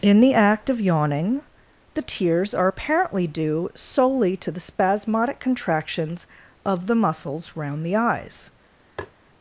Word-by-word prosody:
In 205 Hz, +1 st, +7 dB
the 260 Hz, +3 st, +7 dB
act 215 Hz, +1 st, +4 dB
of 250 Hz, -4 st, 0 dB
yawning, 165 Hz, -, +1 dB, 0.5 s
the 310 Hz, -, -3 dB
tears 185 Hz, -, 0 dB
are 185 Hz, -, +3 dB
apparently 205 Hz, -, 0 dB
due 160 Hz, +2 st, -2 dB
solely 255 Hz, -8 st, +2 dB
to -, -, -6 dB
the 180 Hz, -, -8 dB
spasmodic 215 Hz, +7 st, 0 dB
contractions 170 Hz, -, -2 dB, 0.4 s
of 190 Hz, -2 st, -2 dB
the 235 Hz, -, +2 dB
muscles 160 Hz, -6 st, -1 dB
round 150 Hz, +1 st, -6 dB
the 200 Hz, +5 st, 0 dB
eyes. 235 Hz, 0 st, -2 dB
195 Hz, 135 wpm, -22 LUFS, 165-230 Hz, 0.5 s, In